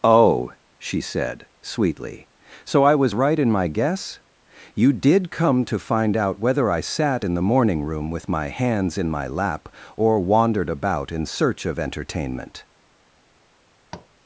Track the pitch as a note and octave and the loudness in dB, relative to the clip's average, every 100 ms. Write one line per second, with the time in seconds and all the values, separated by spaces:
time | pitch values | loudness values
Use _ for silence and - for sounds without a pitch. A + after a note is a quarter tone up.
0 | A2+ A2+ G#2+ C2 B1 - _ _ - E2+ | 6 6 6 4 -2 -12 _ _ -6 -6
1 | - E2+ B1 A#1+ - _ - - F#2+ D2 | -4 -4 -4 -8 -18 _ -12 0 0 0
2 | A#1+ G#1+ - _ - - - C#3+ C#3 D3+ | -10 -14 -20 _ -20 -20 0 4 4 4
3 | C3+ G#2 C#3 D#3 B2 G#2 F2+ D#2 C#3 F#3+ | 2 2 0 2 2 2 0 0 -2 -4
4 | - - _ _ _ - - - B2+ A#2 | -8 -16 _ _ _ -20 -12 2 2 4
5 | C3+ F#3 F3+ - E3 B2+ A#2+ G2+ - A2+ | 4 4 0 -2 2 2 0 -4 -2 0
6 | A2 G#2 G2+ F#2+ A#2 C3 A2+ E2+ - - | 2 2 0 0 0 0 0 0 -4 -2
7 | D3+ B2 G2 F2 F#2+ B2+ A2+ D#2+ D2 D#2 | -2 0 -2 0 2 2 2 0 -2 -4
8 | D#2 E2 - E2 D2 - B2 G#2+ F#2 G2 | -4 -6 -4 -4 -4 -4 -2 0 -2 -2
9 | E2+ D2+ C2+ D#2 G2 D#2 - - - - | -4 -4 -6 -4 -4 -6 -12 -20 -18 -2
10 | A2 A2 F2+ G#2+ A#2 G#2+ D#2 D2+ G2+ E2 | 2 2 2 4 4 0 -2 -4 -2 -2
11 | C#2 E2 D#2 - C#3+ - F2+ E2 C#2+ E2 | -4 -6 -6 -2 -2 -2 -6 -4 -6 -8
12 | D2 F2+ C2+ B1+ - - - _ _ _ | -8 -6 -6 -8 -10 -18 -20 _ _ _
13 | _ _ _ _ _ _ _ _ _ - | _ _ _ _ _ _ _ _ _ -20
14 | _ _ | _ _